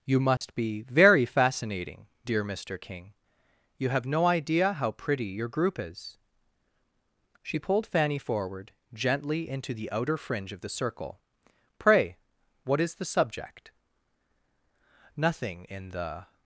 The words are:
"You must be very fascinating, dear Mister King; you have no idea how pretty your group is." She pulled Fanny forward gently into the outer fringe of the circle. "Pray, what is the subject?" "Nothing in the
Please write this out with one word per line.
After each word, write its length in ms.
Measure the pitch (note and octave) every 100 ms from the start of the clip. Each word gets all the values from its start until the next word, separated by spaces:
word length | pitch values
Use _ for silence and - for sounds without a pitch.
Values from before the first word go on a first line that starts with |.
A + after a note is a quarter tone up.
"You 160 | - C3
must 360 | C3 B2+ -
be 260 | - A2+ G#2+
very 420 | B2 C3 G3 F3+
fascinating, 800 | A#2+ - B2+ - A2+ F#2+ F2 F#2+ G#2 _
dear 180 | A#2 A2
Mister 340 | G2+ F#2+ - F#2
King; 340 | - F2+ F#2+ _ _ _ _ _ _ _
you 120 | C3
have 140 | C3
no 220 | A#2+ D3+
idea 480 | F3 F3 D3 D#3+ F#3+
how 200 | F3 A#2+
pretty 340 | - - C#3 G#2
your 200 | G2 A#2
group 300 | D3+ F3+ -
is." 400 | F2 F2+ - - _ _ _ _ _ _ _ _ _ _ _ _
She 160 | - D#3
pulled 260 | - G3+
Fanny 320 | G#3+ E3+ D3+ C#3+
forward 540 | - G#2+ F#2+ F#2+ G2 _ _
gently 520 | A2 A#2+ C#3+ C#3+ D#3+ D#3+
into 280 | C3+ -
the 160 | A2+ G#2+
outer 260 | A2 B2+ D#3
fringe 340 | - A2+ F#2+
of 100 | F#2+
the 80 | G#2
circle. 520 | - B2 - - - _ _ _ _ _ _
"Pray, 400 | G#3+ G#3 F2+ - _ _ _ _
what 180 | - C#3+
is 140 | E3
the 100 | -
subject?" 640 | F#3 - A#2+ - - - - _ _ _ _ _ _ _ _ _ _ _ _ _ -
"Nothing 500 | - D#3+ E3 A2+ F2
in 260 | F#2 G2 F#2
the 340 | F2+ E2+ D#2 G#2 _